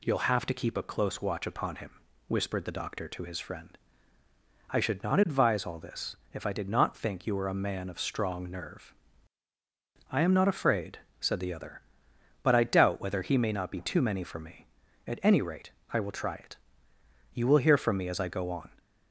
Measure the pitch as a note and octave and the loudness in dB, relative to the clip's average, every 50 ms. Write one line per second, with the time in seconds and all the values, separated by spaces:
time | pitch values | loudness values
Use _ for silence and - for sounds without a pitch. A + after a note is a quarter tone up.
0 | - A#2+ G#2 F2+ - - B2+ B2 - - B2+ - - A#2 - G2 - - - - | 0 -2 -2 0 0 0 0 0 0 -2 -4 -2 -2 -2 -2 -2 -6 -4 -2 0
1 | G#2+ G2 - - G#2+ G2 E2+ E2 - - - - F#2 F2+ - - A#2 - - - | 0 0 0 -2 -4 -4 -2 -2 -4 -8 -6 -4 -6 -6 -6 -10 -12 -14 -16 -20
2 | _ _ _ _ _ - A#2 G#2+ - - - G2+ F2 G2 E2 - E2 D#2+ - - | _ _ _ _ _ -2 0 0 0 0 -4 -4 -4 -4 -6 -6 -8 -8 -8 -10
3 | E2 D#2+ - - F2 E2+ E2+ - - - F2+ E2 E2 E2+ - _ _ _ _ _ | -10 -10 -8 -10 -10 -8 -8 -10 -8 -8 -10 -10 -10 -18 -20 _ _ _ _ _
4 | _ _ _ _ _ _ _ _ _ _ _ _ _ - - A#2+ G#2+ - G2+ G2 | _ _ _ _ _ _ _ _ _ _ _ _ _ -2 -2 0 0 0 -2 -4
5 | - G#2 B2+ F3 G3+ E3+ C#3 C3+ B2 A#2 A2 G2+ - F2+ E2 E2 E2+ F2+ - - | -2 0 2 2 2 2 4 4 4 4 4 2 -2 -6 -8 -8 -10 -12 -10 -10
6 | - - - _ _ _ - - - G#2+ G2+ G#2+ G2 F#2+ G#2 A#2+ D3+ - - - | -10 -10 -12 _ _ _ -12 -4 -4 -4 -2 -2 -4 0 2 2 2 2 0 -4
7 | - A2 G2 F#2 - A2+ G2+ G2 F#2+ F#2+ F#2+ G2 G2 G2+ G2 F#2 F2+ F#2 F2 - | -4 -4 -4 -2 -2 -2 -2 0 0 -2 -2 -2 -2 -2 -4 -4 -6 -8 -8 -6
8 | - - - - G#2 F#2 F2+ F2 F2+ F2+ F2+ F#2 E2 D2 - - - - - _ | -8 -6 -2 -2 -2 -2 -2 -4 -6 -6 -8 -8 -10 -10 -14 -18 -20 -20 -20 _
9 | _ _ _ - _ _ _ _ _ _ _ _ _ _ _ _ _ _ _ _ | _ _ _ -20 _ _ _ _ _ _ _ _ _ _ _ _ _ _ _ _
10 | _ - - C3+ D#3+ F#3 F#3+ F#3 F#3+ G3 F3+ - - D#3 A2 F#2 E2 F#2+ - - | _ -4 0 2 4 6 6 6 4 4 2 4 4 4 4 4 0 -6 -12 -16
11 | - _ _ _ - - A2 F2+ F#2 F2+ E2+ D#2 D2 D2+ - - _ _ _ _ | -20 _ _ _ -2 -2 -2 0 -2 -4 -4 -6 -10 -12 -14 -16 _ _ _ _
12 | _ _ _ _ _ _ _ _ _ C3+ B2 A#2+ A#2+ - - F3 C3+ G2 F2 - | _ _ _ _ _ _ _ _ _ 4 4 4 4 4 6 6 6 6 4 0
13 | F#2+ G2 G#2 F#2+ F2+ - C#3 B2+ A#2 A2 G#2 G2+ F#2 - - F2 - - - F3 | -4 -2 -2 -2 0 2 2 2 2 0 0 -2 -4 -4 -6 -6 -6 0 0 2
14 | C3 A2+ G2+ F#2+ F2 - - E2 D#2+ D#2 - - - _ _ _ _ _ _ _ | 2 2 0 -2 -4 -6 -8 -10 -10 -10 -16 -20 -20 _ _ _ _ _ _ _
15 | _ - A#2+ - - G#3 G#3+ C#3 F#2+ E2+ D#2+ D2 - - _ _ _ _ - A#2 | _ -8 -8 0 4 4 4 4 2 -2 -6 -10 -14 -18 _ _ _ _ -2 -2
16 | G2+ G2+ - - - F#2+ E2 - - - - _ _ _ _ _ _ _ _ _ | -2 -2 -6 -4 -4 -4 -6 -6 -14 -18 -20 _ _ _ _ _ _ _ _ _
17 | _ _ _ _ _ _ - A#2+ A#2 B2+ C#3+ D3 B2+ D#3 D3 C3+ - A#2 G2+ G2 | _ _ _ _ _ _ -4 -2 4 6 6 6 8 6 6 6 6 0 0 0
18 | F#2 F2+ F2+ - F#2+ F2+ - G2 F2+ F2+ F2+ E2+ - - - _ _ _ _ _ | -2 -2 -2 -2 -4 -2 -2 -4 -2 -2 -4 -6 -8 -14 -20 _ _ _ _ _
19 | _ _ | _ _